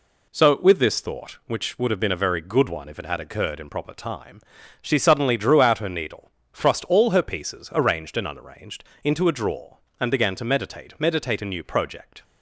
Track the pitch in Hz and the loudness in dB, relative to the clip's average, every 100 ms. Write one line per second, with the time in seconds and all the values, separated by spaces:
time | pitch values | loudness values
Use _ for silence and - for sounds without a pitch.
0 | _ _ _ - 151 143 185 180 120 - | _ _ _ 4 4 6 6 6 4 0
1 | - 67 - - - 113 - - 123 101 | -6 -10 -12 -20 -8 -6 -6 -4 -2 0
2 | 101 90 95 87 82 117 113 82 73 76 | 0 0 0 0 0 0 2 -2 -10 -14
3 | 80 85 78 107 87 76 73 92 - - | -6 -6 -6 -4 -4 -6 -8 -10 -10 -12
4 | 120 85 - 95 _ - - - - 147 | -10 -10 -14 -20 _ -20 -20 -18 -2 2
5 | - 143 139 117 107 147 123 110 101 87 | 4 4 2 2 4 6 6 2 -2 -6
6 | 78 - _ _ _ - 147 123 - 185 | -8 -12 _ _ _ 0 2 2 2 2
7 | 233 180 - 82 - - - 165 120 82 | 4 2 -2 -8 -8 -14 -6 0 0 -2
8 | 78 117 92 65 65 - 101 - - _ | -6 -6 -6 -10 -16 -20 -16 -16 -18 _
9 | 147 151 180 131 104 69 - _ _ _ | -2 2 0 2 -2 -2 -10 _ _ _
10 | 120 123 104 92 117 139 - - 65 - | -2 0 0 -2 -2 -2 -2 -12 -16 -2
11 | 156 156 - 107 101 90 - 117 82 - | -2 -2 -2 -4 -4 -8 -2 -2 -2 -10
12 | - - _ _ | -18 -20 _ _